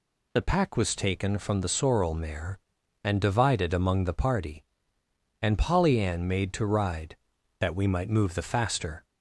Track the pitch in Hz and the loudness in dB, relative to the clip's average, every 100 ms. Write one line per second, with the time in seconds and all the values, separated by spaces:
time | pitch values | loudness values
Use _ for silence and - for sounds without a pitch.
0 | _ _ _ 123 - 165 196 - 107 - | _ _ _ -2 0 0 0 0 -2 0
1 | 98 90 98 101 - 101 90 - 139 117 | -2 0 -2 -2 0 -2 0 0 2 2
2 | 85 80 80 76 82 95 _ _ _ _ | 0 -2 -6 -8 -8 -10 _ _ _ _
3 | 104 104 104 98 135 120 87 87 92 95 | -2 2 2 4 4 2 0 0 2 2
4 | 90 - 131 120 80 76 _ _ _ _ | 0 0 -2 -2 -4 -12 _ _ _ _
5 | _ _ _ _ 107 107 - 180 170 120 | _ _ _ _ 0 2 2 4 4 4
6 | 95 85 90 92 98 - 104 107 98 80 | 0 -2 0 0 -2 -2 0 0 0 -4
7 | 80 - _ _ _ _ 90 87 98 90 | -10 -18 _ _ _ _ -2 0 0 0
8 | 90 110 101 85 - 123 113 - 85 80 | 0 0 0 -2 -4 -2 -2 -4 -8 -12
9 | _ _ | _ _